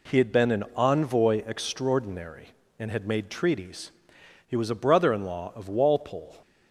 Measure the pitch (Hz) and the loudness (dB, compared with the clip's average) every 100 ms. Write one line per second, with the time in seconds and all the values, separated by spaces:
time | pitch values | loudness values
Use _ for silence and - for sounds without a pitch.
0 | - 131 113 120 120 107 104 - 127 147 | 2 2 4 4 4 0 -2 0 2 2
1 | 143 123 113 107 113 113 - - 131 131 | 2 2 4 2 -4 -8 -8 -4 0 0
2 | 110 90 82 78 - _ _ _ 110 107 | -2 -10 -12 -16 -20 _ _ _ -6 -6
3 | 98 110 101 - 175 135 92 - - _ | -2 -4 -4 -2 0 0 -6 -14 -16 _
4 | _ - - - _ 120 110 107 127 175 | _ -20 -20 -20 _ -2 -2 -2 4 4
5 | 170 104 98 87 92 113 98 107 143 147 | 4 0 -4 -8 -10 -12 -6 2 2 2
6 | - 90 82 - _ _ _ | -2 -14 -14 -20 _ _ _